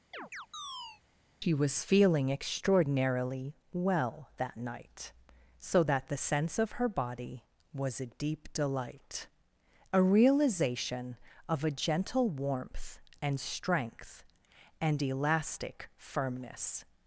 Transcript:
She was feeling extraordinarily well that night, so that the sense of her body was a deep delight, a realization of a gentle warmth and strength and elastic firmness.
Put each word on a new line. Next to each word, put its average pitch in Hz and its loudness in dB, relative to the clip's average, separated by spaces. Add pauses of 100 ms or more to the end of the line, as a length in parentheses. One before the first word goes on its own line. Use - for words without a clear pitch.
(1400)
She 156 0
was 143 -2
feeling 170 4
extraordinarily 131 0 (160)
well 175 -2
that 127 -4
night, - -10 (480)
so - 2
that 139 0
the 147 -4
sense 147 -2
of 220 -2
her 247 2
body 123 -6 (300)
was 135 -4
a 131 -4
deep 147 -6
delight, 135 -4 (640)
a 190 6
realization 185 4 (320)
of 156 0
a 156 2
gentle 185 0
warmth 135 -4 (220)
and 143 0
strength - -4 (560)
and 151 2
elastic 143 -2
firmness. - -6 (220)